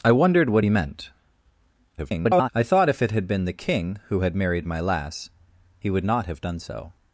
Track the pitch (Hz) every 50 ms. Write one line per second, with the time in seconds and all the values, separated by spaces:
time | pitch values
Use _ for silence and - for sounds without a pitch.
0 | - 117 120 127 165 185 175 175 160 123 104 110 104 104 107 104 78 69 71 -
1 | - - _ _ _ _ _ _ _ _ _ _ _ _ _ _ _ _ _ -
2 | 78 - 101 82 85 220 185 180 127 127 _ 117 117 - 185 190 185 151 135 -
3 | 127 104 107 110 92 92 104 95 92 90 87 - - - 175 107 85 87 98 -
4 | _ - 101 92 92 90 85 98 95 90 87 87 76 87 82 82 85 95 92 78
5 | 73 76 - - - - _ _ _ _ _ _ _ _ _ _ - 101 95 95
6 | 90 101 113 120 95 80 82 - - 90 85 85 - - 55 55 57 78 _ _
7 | _ _